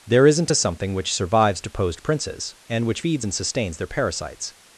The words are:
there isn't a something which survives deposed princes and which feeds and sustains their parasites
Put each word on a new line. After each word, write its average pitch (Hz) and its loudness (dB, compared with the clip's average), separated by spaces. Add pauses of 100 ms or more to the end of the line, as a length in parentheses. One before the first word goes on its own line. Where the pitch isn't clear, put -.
there 123 8
isn't 151 4
a 156 2
something 95 -2
which 95 -4
survives 104 2
deposed 95 -4
princes - -4 (140)
and 117 -2
which 113 -2
feeds 156 -2
and 104 -4
sustains 95 -4
their 92 -4
parasites - -6 (240)